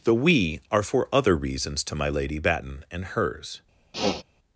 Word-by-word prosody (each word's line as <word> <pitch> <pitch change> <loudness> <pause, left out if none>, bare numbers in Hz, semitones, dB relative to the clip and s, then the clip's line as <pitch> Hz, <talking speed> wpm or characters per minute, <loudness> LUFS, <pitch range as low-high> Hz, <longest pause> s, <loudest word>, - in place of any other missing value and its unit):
The 115 - +5
we 115 - +4
are 105 -1 +4
for 100 - 0
other - - +5
reasons 70 +2 -3
to - - -8
my 75 -1 -2
Lady 75 +1 -3
Batten 70 0 -2
and 90 +2 -8
hers. - - -4
75 Hz, 160 wpm, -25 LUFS, 70-95 Hz, -, The